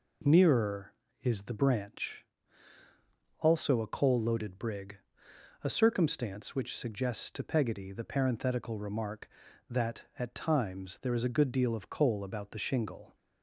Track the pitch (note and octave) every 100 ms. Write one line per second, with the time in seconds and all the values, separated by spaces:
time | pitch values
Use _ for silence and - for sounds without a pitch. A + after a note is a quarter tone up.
0 | _ _ C#3+ E3 F3+ B2 G#2 G2+ G2 _
1 | _ _ B2+ G#2+ G2 G#2+ C#3 A#2 G2+ -
2 | - - _ _ _ _ - - - _
3 | _ _ _ _ D#3 E3 - A#2+ A2+ -
4 | C3+ B2 A2 A#2 G#2+ F#2 A#2 G2+ G2 G2+
5 | _ _ - - - _ C3+ - A3+ A3
6 | E3 - A2 F#2+ - C3+ B2 - A#2+ G2+
7 | B2+ A#2 - - - D#3+ B2 G2+ F#2+ G2
8 | A2+ C#3+ C3 A#2+ B2+ A#2+ - A2 G#2 G#2
9 | G#2+ G#2+ - _ - - _ B2 A#2 -
10 | - - B2 - - D3+ G2+ F#2 F#2 -
11 | B2+ A#2+ A#2+ A#2+ C#3+ B2 B2 A2+ - -
12 | C#3 G#2 G2 G#2 G#2 G#2+ - C3 G#2 F2+
13 | G2+ _ _ _